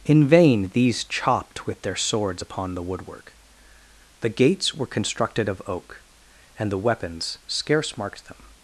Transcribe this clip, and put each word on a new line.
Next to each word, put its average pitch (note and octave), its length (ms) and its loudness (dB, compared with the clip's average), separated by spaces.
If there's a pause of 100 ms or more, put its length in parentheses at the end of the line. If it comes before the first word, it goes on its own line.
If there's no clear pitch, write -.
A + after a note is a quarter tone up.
In D3+ 240 6
vain C3+ 460 6
these A#2+ 300 2
chopped - 640 -4
with - 160 -8
their G2 120 -6
swords G2 460 -4
upon F#2 360 -8
the F2 80 -8
woodwork. - 520 -10 (840)
The A#2 80 -2
gates C3+ 440 2
were C3+ 140 -6
constructed A2 640 -2
of F#2+ 180 -8
oak, - 360 -10 (540)
and G#2+ 140 -4
the G2 60 -2
weapons F#2+ 720 -4
scarce - 500 -4
marked G2+ 280 -10
them. - 280 -20 (100)